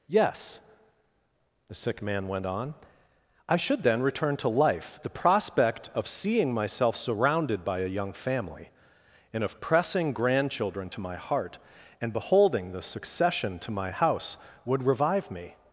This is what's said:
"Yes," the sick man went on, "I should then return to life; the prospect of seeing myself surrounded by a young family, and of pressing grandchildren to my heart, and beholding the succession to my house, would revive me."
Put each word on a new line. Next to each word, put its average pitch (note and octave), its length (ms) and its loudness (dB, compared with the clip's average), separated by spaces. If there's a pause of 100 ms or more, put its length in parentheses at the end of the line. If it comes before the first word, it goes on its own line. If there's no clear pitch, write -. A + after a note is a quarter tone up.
"Yes," - 520 2 (1080)
the - 60 -16
sick - 280 -6
man G2+ 260 -2
went F#2+ 180 -4
on, A2+ 300 -4 (720)
"I E3+ 80 4
should A#3 280 -2
then A#2 180 4
return C#3+ 360 0
to C3 120 0
life; A2+ 540 2
the - 60 -6
prospect - 880 2
of A2+ 120 -2
seeing G3 460 0
myself A2 420 2
surrounded B2 680 0
by F#2 160 -2
a F#2 80 0
young G2 260 -4
family, F2 560 -6 (640)
and A2 100 0
of - 180 -4
pressing E3 520 2
grandchildren A2+ 760 0
to - 120 -10
my F2+ 140 -6
heart, G2 440 -6 (420)
and A#2 120 -4
beholding A2+ 580 4
the F2+ 100 -6
succession A2 760 -2
to - 120 -8
my F#2+ 200 -4
house, - 460 0 (280)
would C3 180 0
revive C#3+ 480 2
me." F2 240 -10 (180)